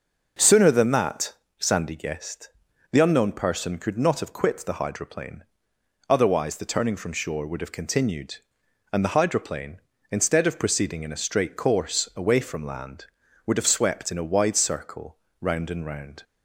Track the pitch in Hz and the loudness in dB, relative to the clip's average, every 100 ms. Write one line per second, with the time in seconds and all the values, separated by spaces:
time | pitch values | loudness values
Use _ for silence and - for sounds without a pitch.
0 | _ _ _ - - 214 185 120 113 131 | _ _ _ 2 6 8 8 6 4 2
1 | 85 - - _ _ _ - 92 78 78 | 0 -4 -8 _ _ _ 0 0 0 -6
2 | 73 78 - - - _ _ _ _ 135 | -8 -8 -10 -16 -20 _ _ _ _ 4
3 | 165 151 104 - 92 87 87 87 - 101 | 6 4 2 0 -2 -2 -6 -4 -6 0
4 | 156 143 90 - 170 - - - 71 71 | 0 0 -6 0 0 0 -8 -6 -6 -6
5 | - - 65 78 _ _ _ _ _ _ | -12 -12 -12 -14 _ _ _ _ _ _
6 | - 139 113 85 76 - 85 - 117 101 | 0 4 4 2 -2 -8 -4 -2 -2 -4
7 | 87 85 - 76 76 82 85 - 85 135 | -6 -6 -4 -6 -6 -8 -8 -10 -2 0
8 | 127 78 69 - _ _ _ _ _ 101 | 0 -4 -10 -16 _ _ _ _ _ -2
9 | 95 151 175 110 - 73 71 92 _ _ | 2 2 2 -2 -4 -8 -8 -14 _ _
10 | _ 104 - 156 170 - 110 - 90 82 | _ -2 2 4 2 0 -2 0 -2 -4
11 | 78 76 - 104 87 - 131 104 80 - | -8 -8 -2 -2 -2 0 2 2 0 -4
12 | - - 92 127 - 82 73 65 65 65 | -6 -2 2 2 0 -8 -8 -10 -12 -16
13 | - _ _ _ - 113 - - 107 - | -20 _ _ _ -2 0 2 2 2 0
14 | - 85 80 98 107 104 - 76 - - | -8 -6 0 2 2 2 0 -2 -8 -14
15 | 76 _ _ _ 90 82 85 85 76 73 | -16 _ _ _ -2 -2 -4 -6 -6 -10
16 | 71 71 - _ | -12 -18 -20 _